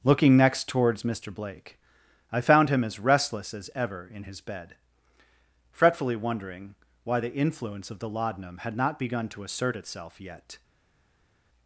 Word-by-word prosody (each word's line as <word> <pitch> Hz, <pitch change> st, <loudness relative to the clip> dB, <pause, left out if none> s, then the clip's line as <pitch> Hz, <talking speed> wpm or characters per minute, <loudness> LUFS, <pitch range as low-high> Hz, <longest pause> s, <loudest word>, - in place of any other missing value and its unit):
Looking 140 Hz, 0 st, +7 dB
next 130 Hz, 0 st, +5 dB
towards 120 Hz, -4 st, +1 dB
Mister 115 Hz, -2 st, -5 dB
Blake, 100 Hz, -1 st, -12 dB, 0.5 s
I 120 Hz, +2 st, -1 dB
found 150 Hz, +3 st, +7 dB
him 135 Hz, -3 st, +2 dB
as 110 Hz, -3 st, -7 dB
restless 130 Hz, -2 st, +1 dB
as 100 Hz, -4 st, -11 dB
ever 100 Hz, -8 st, -6 dB
in 100 Hz, -1 st, -14 dB
his 100 Hz, -2 st, -14 dB
bed; -, -, -12 dB, 1.0 s
fretfully 145 Hz, -, +3 dB
wondering 100 Hz, -4 st, -7 dB, 0.3 s
why 120 Hz, +1 st, -1 dB
the 120 Hz, 0 st, -5 dB
influence 120 Hz, -10 st, -4 dB
of 110 Hz, -, -13 dB
the 115 Hz, -, -7 dB
laudanum 105 Hz, -5 st, -6 dB
had 115 Hz, -1 st, -7 dB
not 140 Hz, +5 st, -1 dB
begun 120 Hz, -4 st, -4 dB
to 100 Hz, -, -13 dB
assert 125 Hz, +5 st, -3 dB
itself 100 Hz, -6 st, -12 dB
yet. -, -, -16 dB
115 Hz, 155 wpm, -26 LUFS, 100-130 Hz, 1.0 s, Looking